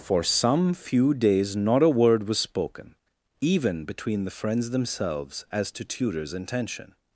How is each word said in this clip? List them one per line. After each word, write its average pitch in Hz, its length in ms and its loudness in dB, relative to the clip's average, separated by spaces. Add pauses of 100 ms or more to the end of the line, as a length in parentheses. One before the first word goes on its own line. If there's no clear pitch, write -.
For 87 220 2
some 165 500 2
few 131 400 0
days 101 420 2
not 110 280 4
a 165 60 6
word 117 380 4
was 107 120 -2
spoken, - 560 -6 (440)
even 127 460 0
between 101 400 -4
the 92 60 -6
friends 117 400 -4
themselves, 87 800 -4
as 104 220 -4
to 110 120 -10
Tudor's 80 480 -4
intention. 98 640 -8 (200)